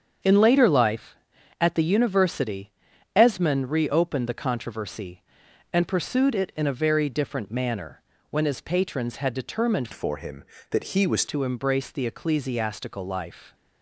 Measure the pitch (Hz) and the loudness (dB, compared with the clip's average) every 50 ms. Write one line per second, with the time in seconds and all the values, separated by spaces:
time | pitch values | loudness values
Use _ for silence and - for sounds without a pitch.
0 | _ _ _ _ _ 190 196 202 214 226 262 285 262 190 147 131 117 107 107 - | _ _ _ _ _ 4 6 6 6 6 6 6 6 6 6 4 4 4 0 -4
1 | - - _ _ _ _ _ _ _ _ _ _ 170 175 - - 160 160 190 220 | -10 -18 _ _ _ _ _ _ _ _ _ _ 0 2 2 2 2 2 2 2
2 | 240 220 180 196 190 175 - - 131 107 101 98 98 _ _ _ _ _ _ _ | 2 2 2 2 2 2 0 -4 -4 -4 -4 -8 -10 _ _ _ _ _ _ _
3 | _ _ _ 196 233 247 202 - 175 156 139 135 131 123 147 160 156 131 139 165 | _ _ _ 6 6 6 4 2 0 2 2 0 0 0 0 0 0 2 2 0
4 | 175 170 - 131 123 117 117 - - 135 123 117 - 120 107 110 107 - - - | 0 0 -2 -2 -2 -2 -6 -4 -2 -2 -2 -2 -4 -8 -6 -6 -8 -6 -8 -10
5 | 101 90 87 _ _ _ _ _ _ _ _ _ _ _ - 175 175 - 190 175 | -10 -10 -12 _ _ _ _ _ _ _ _ _ _ _ -2 -2 0 0 -2 -4
6 | - - - 254 262 277 240 196 190 - _ - 151 143 131 123 156 156 156 156 | -2 0 0 2 2 2 2 0 -4 -4 _ -2 -2 -2 0 0 0 0 2 2
7 | 151 143 117 147 143 - - 135 107 - 110 127 127 123 120 101 82 76 - _ | 0 0 -2 -2 -4 -2 -4 -6 -6 -4 -4 -2 -2 -2 -2 -4 -6 -10 -14 _
8 | _ _ _ _ _ _ - 151 156 151 135 - _ - 175 180 185 - - 135 | _ _ _ _ _ _ -2 0 0 0 -2 -4 _ -2 -2 -2 -2 0 -2 -4
9 | 120 120 - - 143 135 117 127 123 - - - 233 240 220 147 123 - - - | -4 -4 -4 -2 -4 -2 -2 -4 -8 -6 -4 -2 0 0 0 -2 -2 -6 -8 -6
10 | - 78 73 71 78 76 71 71 - _ - - - _ - 107 - - - 190 | -4 -4 -4 -6 -8 -12 -12 -12 -18 _ -20 -20 -10 _ -4 -4 -2 -2 -2 0
11 | 202 170 113 101 - - - 147 135 127 127 117 - 135 135 135 135 - _ - | 0 2 0 -2 -2 -4 -4 -4 -2 -2 -4 -2 -2 0 0 -2 -4 -6 _ -4
12 | 127 117 - - - 165 156 151 123 131 123 117 110 107 104 - - 117 - 98 | -4 -4 -6 -4 -2 -2 -2 0 -2 -2 -2 -2 -2 -4 -4 -6 -12 -10 -8 -8
13 | 92 95 95 92 85 87 - - - - _ _ _ _ _ _ | -6 -4 -6 -6 -6 -8 -14 -18 -20 -20 _ _ _ _ _ _